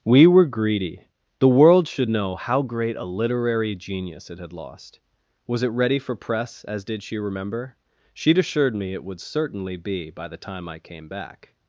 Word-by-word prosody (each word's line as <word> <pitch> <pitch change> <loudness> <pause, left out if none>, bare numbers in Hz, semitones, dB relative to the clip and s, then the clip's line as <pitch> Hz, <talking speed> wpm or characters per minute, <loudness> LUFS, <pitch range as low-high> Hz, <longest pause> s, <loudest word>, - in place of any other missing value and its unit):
We 130 +7 +9
were 180 +1 +8
greedy; 110 - -3 0.3
the 130 - +5
world 155 +7 +8
should 130 -5 -3
know 100 -4 -2
how 130 +7 -1
great 115 -3 -4
a - - -8
literary 115 +2 -2
genius 90 -3 -10
it 85 +1 -13
had 85 -1 -14
lost. 80 -7 -15 0.5
Was 120 0 -3
it 125 - +1
ready 125 +4 0
for 130 -2 -7
press, 115 +2 -6
as 105 -2 -8
did 110 -3 -7
she 110 - -7
remember? 105 +5 -7 0.4
she'd 160 +3 +2
assured 145 -9 +1
me 95 -2 -6
it - - -9
would 95 -2 -11
certainly 100 -13 -5
be 90 -2 -7
by - - -12
the - - -13
time 90 -3 -11
I 80 0 -12
came 80 -2 -17
back?" - - -12
110 Hz, 190 wpm, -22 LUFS, 95-125 Hz, 0.5 s, We